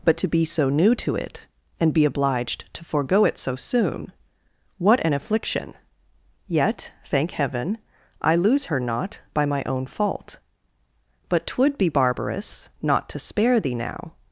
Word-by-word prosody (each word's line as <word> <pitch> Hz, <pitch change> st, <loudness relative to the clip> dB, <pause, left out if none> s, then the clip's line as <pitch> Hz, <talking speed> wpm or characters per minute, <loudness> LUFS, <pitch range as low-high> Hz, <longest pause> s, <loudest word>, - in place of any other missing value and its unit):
But 165 Hz, -, +4 dB
to 190 Hz, -, +1 dB
be 165 Hz, 0 st, +2 dB
so 155 Hz, -4 st, +3 dB
new 170 Hz, -, +5 dB
to -, -, -1 dB
it, -, -, -7 dB, 0.3 s
and 160 Hz, -2 st, +4 dB
be 155 Hz, -2 st, +4 dB
obliged 140 Hz, -4 st, -1 dB
to 170 Hz, -, -8 dB
forego 160 Hz, +8 st, +2 dB
it -, -, +1 dB
so 130 Hz, -, -2 dB
soon, 235 Hz, -, 0 dB, 0.6 s
what 210 Hz, +7 st, +5 dB
an 160 Hz, -, +3 dB
affliction! 215 Hz, +11 st, -2 dB, 0.7 s
Yet, -, -, 0 dB
thank 145 Hz, +4 st, 0 dB
Heaven, 140 Hz, -, -2 dB, 0.4 s
I 160 Hz, -, +4 dB
lose 225 Hz, +12 st, +3 dB
her 145 Hz, -6 st, -1 dB
not 120 Hz, -, -4 dB
by 150 Hz, -1 st, +2 dB
my 145 Hz, -1 st, -1 dB
own 130 Hz, 0 st, -2 dB
fault! 205 Hz, +7 st, -4 dB, 0.9 s
But 170 Hz, -1 st, +1 dB
'twould 280 Hz, +3 st, +1 dB
be 185 Hz, -4 st, +3 dB
barbarous 140 Hz, +8 st, -1 dB
not -, -, +1 dB
to -, -, -5 dB
spare 235 Hz, +2 st, +3 dB
thee 130 Hz, -, -3 dB
now. 120 Hz, +7 st, -7 dB
160 Hz, 160 wpm, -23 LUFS, 135-200 Hz, 0.9 s, new